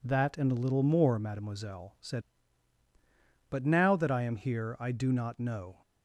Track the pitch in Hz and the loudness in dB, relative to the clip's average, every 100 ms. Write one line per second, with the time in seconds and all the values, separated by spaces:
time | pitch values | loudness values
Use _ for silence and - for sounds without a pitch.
0 | 127 135 143 - 135 123 127 131 139 165 | 0 0 0 0 0 0 0 2 4 6
1 | 147 113 107 104 104 101 107 95 95 _ | 6 4 -2 -6 -8 -8 -10 -12 -14 _
2 | - 127 - _ _ _ _ _ _ _ | -8 -8 -8 _ _ _ _ _ _ _
3 | _ _ _ _ _ 139 135 165 190 196 | _ _ _ _ _ -4 2 4 4 4
4 | 156 127 120 113 135 117 113 120 120 120 | 2 0 -2 -4 -4 -4 -4 -6 -6 -2
5 | 131 127 117 117 120 110 92 92 _ _ | 0 0 -2 -6 -6 -6 -10 -16 _ _